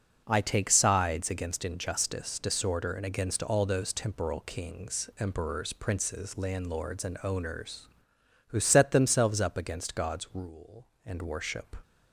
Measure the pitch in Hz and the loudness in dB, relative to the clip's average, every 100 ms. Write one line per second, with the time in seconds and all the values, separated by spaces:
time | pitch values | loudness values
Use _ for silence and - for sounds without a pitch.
0 | _ _ - 107 - 107 98 - 107 98 | _ _ 2 2 4 0 6 6 8 6
1 | 87 82 - 87 85 - 92 85 - 85 | 4 0 -4 -4 -4 -4 -6 -4 -4 -2
2 | - - - - 101 - 98 85 87 95 | -2 -4 -6 -6 -4 -2 0 0 -2 -4
3 | 101 98 95 - - 107 98 95 95 - | -4 -2 -2 -2 0 2 2 0 -2 -4
4 | 110 - 82 76 - - 85 85 - - | -6 -2 -2 -4 -6 -8 -8 -10 -8 -6
5 | - - 101 92 78 78 - - - 101 | -8 -4 -4 -2 -4 -4 -6 -4 -2 0
6 | - 87 101 - 95 92 90 80 80 90 | -2 -4 -8 -4 -4 -4 -4 -4 -4 -6
7 | 95 85 98 92 82 82 - - - _ | -6 -4 -2 -2 -4 -6 -10 -14 -18 _
8 | _ _ _ _ _ 113 - 143 139 139 | _ _ _ _ _ 0 8 8 8 6
9 | 131 - 113 104 92 - 82 80 - - | 6 4 4 2 0 -2 -6 -6 -6 -4
10 | 80 82 - 95 90 80 - 110 _ _ | -4 -4 -8 -10 -10 -14 -18 -20 _ _
11 | 113 87 85 76 - - - - - _ | -10 -8 -4 -4 -4 -8 -8 -14 -14 _
12 | _ | _